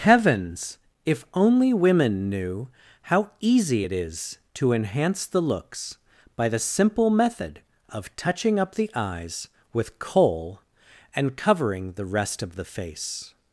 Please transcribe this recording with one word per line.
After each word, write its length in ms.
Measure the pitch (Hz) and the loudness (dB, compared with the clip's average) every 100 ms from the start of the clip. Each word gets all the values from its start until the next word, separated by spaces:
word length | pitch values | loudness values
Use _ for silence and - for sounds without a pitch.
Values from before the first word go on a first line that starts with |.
Heavens! 760 | 208 240 208 110 87 87 - - _ _ | 8 6 6 0 -4 -10 -14 -16 _ _
if 200 | - 156 - | -2 -2 -2
only 400 | 180 208 247 262 | 2 4 4 4
women 520 | 226 180 180 127 98 98 | 4 4 6 4 2 -2
knew 420 | 98 90 95 127 _ _ _ | -2 -4 -6 -10 _ _ _
how 260 | - 180 202 _ | -2 0 0 _
easy 460 | 220 247 175 117 | 2 2 2 0
it 80 | 95 | 0
is 480 | 92 82 80 - - _ | -4 -4 -8 -12 -14 _
to 160 | - 131 | -2 0
enhance 540 | 117 107 123 160 196 - | 2 0 -2 -2 -2 -2
the 140 | 185 | -2
looks 560 | 160 95 - - - - _ _ _ - | 0 -2 -6 -14 -14 -16 _ _ _ -4
by 120 | 117 | -2
the 120 | 113 | -2
simple 500 | - - 208 214 220 | -2 2 2 4 2
method 520 | 214 233 233 80 76 _ _ _ | 4 2 -2 -12 -12 _ _ _
of 260 | 110 - | -12 -10
touching 460 | - 175 180 226 208 | -6 -4 -2 0 0
up 160 | 190 - | -2 -4
the 120 | 214 | -4
eyes 540 | 123 101 85 85 - - _ _ | -2 -4 -6 -10 -12 -14 _ _
with 260 | 117 - _ | -4 -4 _
kohl 640 | - 185 147 80 82 98 _ _ _ - _ - | 0 4 4 2 -8 -14 _ _ _ -20 _ -2
and 200 | 139 131 | -2 0
covering 580 | - 190 120 92 92 | 0 2 2 -2 -6
the 100 | 90 | -8
rest 380 | 95 104 101 - | -4 -2 -2 -6
of 120 | 95 | -8
the 80 | 87 | -8
face! 680 | 87 - 87 76 - - - _ _ | -10 -10 -10 -10 -12 -12 -16 _ _